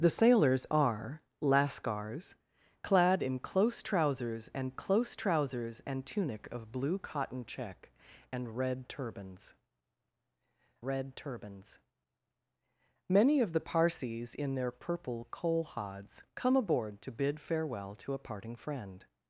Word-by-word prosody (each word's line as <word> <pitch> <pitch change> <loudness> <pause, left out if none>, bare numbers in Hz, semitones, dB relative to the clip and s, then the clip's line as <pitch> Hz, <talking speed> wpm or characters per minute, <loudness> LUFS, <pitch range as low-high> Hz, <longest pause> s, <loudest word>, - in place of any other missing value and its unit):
The 170 - +8
sailors 165 - +6
are 140 -1 +2 0.2
Lascars, 135 - +1 0.5
clad 185 -1 +5
in 130 0 0
close 200 - +1
trousers 130 - 0
and 130 -1 -4
close 210 - +1
trousers 130 - 0
and 135 -1 -4
tunic 135 - -3
of 115 -2 -8
blue 135 - -1
cotton 135 - -5
check 110 -6 -9 0.4
and 125 -3 -5
red 130 0 -1
turbans 100 -8 -9 1.3
red 135 0 -3
turbans. 105 -8 -10 1.3
Many 245 +10 +7
of 215 -8 +2
the 160 - +3
Parsees 125 -10 0
in 140 -2 -2
their 125 -1 -1
purple 125 -4 -5
coal 165 -1 0
hods 100 -6 -9
come 255 +1 +3
aboard 115 - +1
to - - -7
bid 140 +5 -1
farewell 125 -13 -3
to 140 - -5
a 135 - -3
parting 115 -2 -9
friend. 115 -9 -8
135 Hz, 125 wpm, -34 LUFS, 115-165 Hz, 1.3 s, The